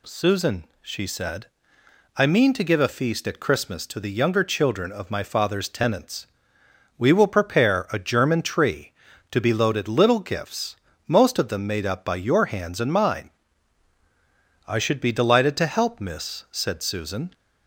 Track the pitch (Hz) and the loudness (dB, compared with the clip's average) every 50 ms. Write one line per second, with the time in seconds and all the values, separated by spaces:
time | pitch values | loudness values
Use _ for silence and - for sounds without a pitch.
0 | _ - - - - 175 196 185 180 151 101 85 80 _ _ _ _ - - - | _ -18 -10 -2 0 2 2 2 0 -2 -2 -2 -8 _ _ _ _ -14 -10 -8
1 | 101 92 - - 92 82 80 98 - _ _ _ _ _ _ _ _ _ _ _ | -8 -8 -6 -6 -6 -8 -8 -10 -12 _ _ _ _ _ _ _ _ _ _ _
2 | _ _ _ - 135 143 165 226 262 269 262 - 190 151 165 151 139 117 - - | _ _ _ 0 2 4 6 4 4 4 4 0 2 2 4 4 4 0 0 -4
3 | 131 120 107 - - 107 - _ - - 139 - - - 95 82 - _ - 110 | -4 -4 -4 -4 -6 -8 -10 _ 0 0 0 0 0 -8 -10 -10 -10 _ -10 -8
4 | 95 101 98 107 135 175 180 202 180 - - - 156 131 107 98 90 87 101 104 | -8 -6 -2 -2 -2 0 0 -2 -2 -2 -2 0 0 0 0 -2 -8 -10 -10 -12
5 | 98 - 107 101 98 - - 110 107 104 107 101 95 - - - 123 120 104 85 | -8 -6 -6 -6 -6 -2 0 0 0 0 -2 -6 -8 -8 -6 -4 -4 -4 -4 -6
6 | - - - - - _ _ _ _ _ _ _ _ _ _ _ _ _ _ - | -10 -14 -14 -14 -16 _ _ _ _ _ _ _ _ _ _ _ _ _ _ 0
7 | 120 131 165 202 214 202 - 208 202 - - 156 123 107 95 90 - - - 101 | 2 4 6 6 4 4 4 0 0 2 2 4 4 4 2 0 -2 -6 -8 -8
8 | 90 - 120 120 127 151 165 170 - - - - 156 117 78 73 - - _ _ | -6 0 2 2 2 2 2 0 -2 -2 0 0 0 0 0 -6 -12 -20 _ _
9 | _ - - _ _ _ - 123 113 120 113 110 113 110 107 107 98 107 110 139 | _ -20 -20 _ _ _ -4 0 2 2 2 4 2 2 2 0 -4 -2 4 4
10 | 190 233 247 214 180 - 101 76 - - - - - - - _ _ _ _ _ | 4 4 4 2 -2 -6 -8 -8 -8 -10 -10 -10 -10 -10 -12 _ _ _ _ _
11 | _ - 156 202 254 247 - - 147 113 107 98 101 104 107 107 98 98 92 - | _ 2 4 6 6 6 2 -2 -2 -2 -4 -4 -2 -2 -4 -2 -2 -2 -4 -4
12 | _ - 90 90 90 113 156 214 208 - - 95 87 85 87 95 117 131 165 202 | _ -6 -6 -4 -2 0 0 0 0 0 -4 -8 -8 -8 -6 -4 -4 0 0 0
13 | 214 170 101 - - - _ _ _ _ _ _ _ _ _ _ _ _ _ _ | 0 0 -2 -4 -10 -16 _ _ _ _ _ _ _ _ _ _ _ _ _ _
14 | _ _ _ _ _ _ _ _ _ _ _ _ _ - 104 113 - - 151 127 | _ _ _ _ _ _ _ _ _ _ _ _ _ -4 -4 -2 -2 -2 -2 0
15 | - 123 110 120 120 117 120 123 127 147 143 - 170 151 - 220 233 233 233 - | -2 -2 0 2 4 6 6 6 6 4 2 0 -2 0 2 0 0 0 -2 -6
16 | 104 90 78 - - - - - - _ - - - 101 87 78 - - - 90 | -8 -8 -8 -10 -10 -12 -12 -14 -16 _ -8 -6 -4 -4 -6 -6 -6 -8 -6 -6
17 | 80 78 95 110 160 180 _ _ _ _ _ _ _ | -8 -6 -8 -8 -8 -8 _ _ _ _ _ _ _